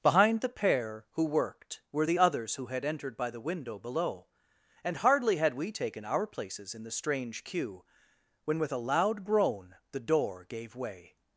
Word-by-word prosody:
Behind 215 Hz, +4 st, +7 dB
the 255 Hz, -, 0 dB
pair 120 Hz, -, +1 dB
who 160 Hz, -, +1 dB
worked 155 Hz, -1 st, -1 dB
were 155 Hz, +2 st, +1 dB
the 170 Hz, +2 st, +2 dB
others 180 Hz, -11 st, +4 dB
who 130 Hz, -, -6 dB
had 130 Hz, +2 st, -4 dB
entered 145 Hz, -5 st, -3 dB
by 120 Hz, 0 st, -2 dB
the 120 Hz, -, -10 dB
window 135 Hz, -, -5 dB
below; 120 Hz, +1 st, -3 dB, 0.6 s
and 175 Hz, -1 st, -2 dB
hardly 240 Hz, -, +5 dB
had 155 Hz, -4 st, +3 dB
we 165 Hz, +10 st, -3 dB
taken -, -, -4 dB
our 210 Hz, -, 0 dB
places 100 Hz, -, -7 dB
in 110 Hz, -, -11 dB
the 115 Hz, -, -11 dB
strange 125 Hz, -4 st, -2 dB
queue, 95 Hz, -, -5 dB, 0.6 s
when 155 Hz, +1 st, 0 dB
with 155 Hz, -3 st, -1 dB
a 125 Hz, -2 st, -2 dB
loud 190 Hz, -, +2 dB
groan 145 Hz, -, +2 dB, 0.2 s
the 135 Hz, -, -5 dB
door 115 Hz, -9 st, +1 dB
gave 115 Hz, +4 st, -10 dB
way. 95 Hz, -9 st, -9 dB
140 Hz, 185 wpm, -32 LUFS, 115-180 Hz, 0.6 s, Behind